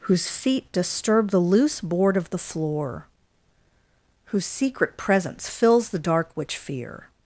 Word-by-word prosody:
Whose 185 -4 +2
feet 265 -1 -2
disturb 200 +5 +1
the 195 -2 +4
loose 205 +12 +3
board 195 +1 +1
of 175 -4 -3
the 185 - -3
floor? 150 -6 -5 1.2
Whose 200 -4 -2
secret 270 +4 -2
presence 195 -2 0
fills 235 0 +4
the 190 - -4
dark 165 +1 0
which 155 -3 -5
fear? 130 -3 -11
185 Hz, 140 wpm, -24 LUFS, 165-220 Hz, 1.2 s, the